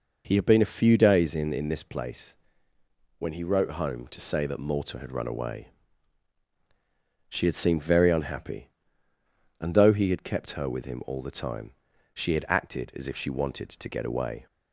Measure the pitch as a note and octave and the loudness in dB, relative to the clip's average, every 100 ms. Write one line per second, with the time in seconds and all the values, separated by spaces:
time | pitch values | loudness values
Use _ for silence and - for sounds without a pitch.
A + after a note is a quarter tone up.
0 | _ _ - G2+ F#2+ A2 G#2 - A2+ A2+ | _ _ 0 2 6 6 6 4 6 8
1 | G#2+ F#2+ E2 D#2+ D#2 C2+ D2+ D#2 - C#2+ | 8 8 4 0 -2 -2 -2 -4 -6 -8
2 | B1 - - - _ _ _ _ _ _ | -8 -10 -14 -18 _ _ _ _ _ _
3 | _ _ E2 E2 F2 F#2+ F#2 D#2 D2+ B1 | _ _ -8 -6 0 0 0 -2 -4 -4
4 | B1+ - - D#2 D2 C#2 C#2+ D2 C#2+ B1+ | -12 -6 -2 -2 -2 -4 -4 -4 -4 -10
5 | C2 B1+ A#1 A1+ A#1 A1 - _ _ _ | -8 -6 -6 -6 -6 -8 -16 _ _ _
6 | _ _ _ _ _ _ _ _ _ _ | _ _ _ _ _ _ _ _ _ _
7 | _ _ _ - F2 - F2+ E2 D2+ E2+ | _ _ _ -2 0 2 2 0 2 4
8 | F2 E2 C#2+ C#2 - G#1+ - _ _ _ | 4 2 -2 -10 -10 -12 -14 _ _ _
9 | _ _ _ _ _ _ E2 F2 G#2 G2+ | _ _ _ _ _ _ 0 6 6 6
10 | F#2+ F2+ - G#2+ - - C#2 B1 B1+ B1 | 0 -2 -4 -6 -6 -6 -6 -6 -8 -10
11 | - C2+ C2 - C2+ A1+ A1 _ _ _ | -8 -8 -8 -8 -6 -8 -12 _ _ _
12 | _ - - D#2 - F#2 - - A#1+ - | _ -8 -2 -2 0 -2 -2 -8 -8 -8
13 | C2+ - C#2 C2 C#2 - - - - - | -8 -6 -6 -4 -4 -6 -10 -10 -8 -6
14 | A#1 A#1+ A#1+ A1+ - _ _ | -4 -4 -4 -8 -14 _ _